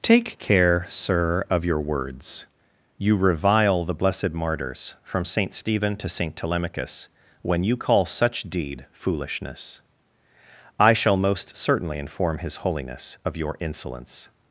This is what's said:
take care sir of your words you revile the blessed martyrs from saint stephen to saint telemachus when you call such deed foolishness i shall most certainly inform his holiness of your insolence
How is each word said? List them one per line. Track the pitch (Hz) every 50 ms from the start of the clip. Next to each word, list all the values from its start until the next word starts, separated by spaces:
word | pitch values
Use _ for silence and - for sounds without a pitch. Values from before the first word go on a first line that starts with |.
take | - - 226 240 233 - - _
care | - - 104 92 90 87 87 87 85 -
sir | - - - - 92 87 85 82 85 92 -
of | - 92 87 85
your | 87 80 76
words | 73 73 76 69 65 67 67 67 - - - - - _ _ _ _ _ _ _ _ _ _
you | _ 98 104 107
revile | 92 95 95 85 78 90 98 104 110 107 101 92 87 85
the | 85 85
blessed | - 95 95 92 - - 90
martyrs | 78 82 82 80 80 71 71 64 64 - - - - _ _
from | - - 92 87
saint | - - 113 98 - -
stephen | - - 113 110 104 104 104 104
to | 98 - 92
saint | - - 87 80 76
telemachus | - - 82 87 87 87 85 - - 64 - - - - - _ _ _ _ _ _ -
when | - 87 85 90
you | 104 123
call | 120 - - 120 104 90
such | - - - 120 120 - -
deed | - 92 85 90 76 71 69 - - _
foolishness | _ - - 95 87 73 69 - - - 76 71 69 - - - - - _ _ _ _ _ _ _ _ _ _ _ _ _ - - - - - _ -
i | 107 113 113
shall | - - 110 98
most | 95 95 98 98 - - - -
certainly | - - - 139 101 87 80 76 76
inform | 71 71 - - 92 82 80 78
his | 87 80 - - -
holiness | 95 80 76 65 64 62 64 - - - _ _
of | 90 73
your | 80 78 73 78 -
insolence | 85 80 76 - - 65 62 62 64 - - - - - _ _ _ _